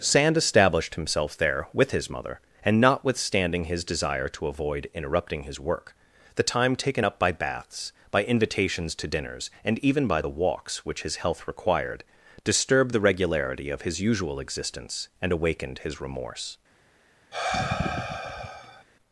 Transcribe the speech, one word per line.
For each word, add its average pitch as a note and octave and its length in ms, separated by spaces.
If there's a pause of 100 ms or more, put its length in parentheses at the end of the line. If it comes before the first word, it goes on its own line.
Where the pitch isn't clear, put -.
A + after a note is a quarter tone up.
Sand D3+ 320
established F#2+ 600
himself D#2 420
there D2 360
with - 180
his E2+ 180
mother, A#1+ 300 (260)
and G#2+ 160
notwithstanding G2 840
his F2 200
desire C#2+ 440
to - 180
avoid D2 480
interrupting D#2 480
his C2+ 160
work, D#2 360 (420)
the - 60
time B2+ 320
taken B2+ 300
up - 160
by F2+ 120
baths, - 600 (180)
by G2+ 140
invitations G#2 720
to - 120
dinners, C2 420 (120)
and A2+ 180
even C#3 280
by D#2 140
the D2+ 100
walks D2+ 560
which - 160
his D#2 140
health - 320
required, C#2 560 (400)
disturbed C3 500
the A#2 80
regularity D#2+ 680
of C#2 120
his E2 160
usual F#2+ 400
existence - 720 (140)
and F2+ 100
awakened D#2 460
his D2+ 200
remorse. C2 600 (2500)